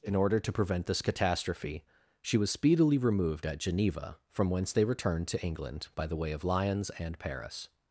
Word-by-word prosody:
In 100 -2 -2
order 100 +3 +4
to - - -3
prevent 95 -5 -1
this - - +1
catastrophe, - - -1 0.4
she - - +2
was 105 -2 +2
speedily 150 +3 +5
removed 95 - +1
at 80 -2 -4
Geneva, 95 +2 -1
from 95 -3 0
whence 90 +1 -1
they 110 - +5
returned 90 -8 -1
to - - -2
England 80 -3 -6
by 80 - -3
the 80 - -4
way 80 -1 -3
of 75 +3 -6
Lyons 100 +2 +1
and 85 -1 -7
Paris. - - -8
95 Hz, 190 wpm, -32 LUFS, 85-105 Hz, 0.4 s, speedily